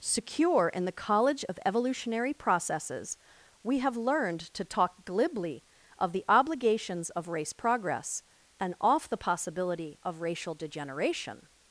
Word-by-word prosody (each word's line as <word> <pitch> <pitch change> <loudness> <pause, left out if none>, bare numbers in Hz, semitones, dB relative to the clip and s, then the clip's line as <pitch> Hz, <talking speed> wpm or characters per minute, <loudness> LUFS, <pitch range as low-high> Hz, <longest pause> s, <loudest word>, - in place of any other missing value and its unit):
Secure 310 - +4
in 180 +1 -3
the 185 - -1
college 225 +10 +2
of 185 - -7
evolutionary 235 +3 0
processes, - - -1 0.4
we 250 +6 +1
have 270 -1 +1
learned 235 - +1
to 170 +4 -7
talk 180 -2 0
glibly 195 - -1 0.4
of 190 - +1
the 190 - -3
obligations 225 - +4
of 175 0 -5
race 155 -3 -3
progress 240 +1 -1 0.4
and 185 -2 -2
off 295 +3 +5
the 230 - -2
possibility 175 -4 -2
of 180 -3 -6
racial 170 0 -4
degeneration. 155 - -4
190 Hz, 135 wpm, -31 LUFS, 170-245 Hz, 0.4 s, off